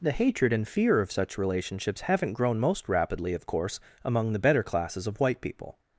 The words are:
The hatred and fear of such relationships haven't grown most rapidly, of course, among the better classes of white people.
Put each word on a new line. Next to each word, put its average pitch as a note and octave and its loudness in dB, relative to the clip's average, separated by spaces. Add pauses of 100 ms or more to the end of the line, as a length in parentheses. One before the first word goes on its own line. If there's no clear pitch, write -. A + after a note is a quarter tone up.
The D#3+ 2
hatred C3+ 2
and A2 0
fear G3+ 4
of F#2+ -2
such - -2
relationships F#2+ -2
haven't F3+ 0
grown A#2+ 0
most D#3 0
rapidly, F2 0
of E2+ -6
course, F2 -2 (260)
among A2+ 0
the G#2+ 0
better C3+ 2
classes E2+ -4
of G#2+ -6
white C3 0
people. - -10 (200)